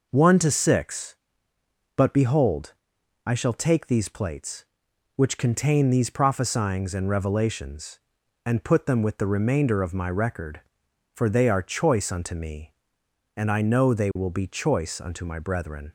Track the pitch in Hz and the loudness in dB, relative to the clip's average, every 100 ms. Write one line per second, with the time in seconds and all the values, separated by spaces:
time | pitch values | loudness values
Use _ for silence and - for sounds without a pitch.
0 | _ 127 170 185 156 - - 101 - - | _ 4 6 6 4 2 2 2 0 -12
1 | - _ _ _ _ _ _ _ _ - | -14 _ _ _ _ _ _ _ _ 0
2 | 131 143 123 151 120 76 71 _ _ _ | 2 4 2 2 2 0 -8 _ _ _
3 | _ _ - 120 127 110 160 165 - 117 | _ _ -4 -2 -2 -2 0 0 2 -2
4 | 101 - 95 71 - - _ _ _ _ | -2 -6 -6 -6 -14 -16 _ _ _ _
5 | _ - 131 - 123 113 143 147 135 127 | _ -2 -2 0 -2 0 2 2 4 2
6 | 120 - 139 135 123 120 101 95 95 95 | 0 0 0 0 -2 -2 -2 -2 -4 -4
7 | 95 101 98 104 113 - 69 76 - - | -2 0 0 0 -2 -4 -12 -12 -16 -20
8 | _ _ _ _ 120 117 - 165 - 120 | _ _ _ _ -2 -2 2 0 2 0
9 | 107 - 101 101 110 139 139 101 90 92 | 0 -2 -2 0 0 0 0 0 -2 -4
10 | 90 90 117 - 80 73 _ _ _ _ | -4 -2 -4 -4 -12 -14 _ _ _ _
11 | _ - 113 117 123 95 - - 165 113 | _ -2 0 2 4 2 -2 0 2 2
12 | - 90 85 85 80 76 78 _ _ _ | -2 -6 -6 -8 -8 -10 -16 _ _ _
13 | _ _ _ - 107 104 107 120 131 110 | _ _ _ -4 -2 0 2 2 2 2
14 | 101 92 92 95 92 - 156 110 80 - | 0 -2 -4 -4 -6 -4 0 0 -2 -10
15 | 78 85 87 82 78 92 80 73 73 | -10 -10 -8 -8 -4 -4 -4 -12 -12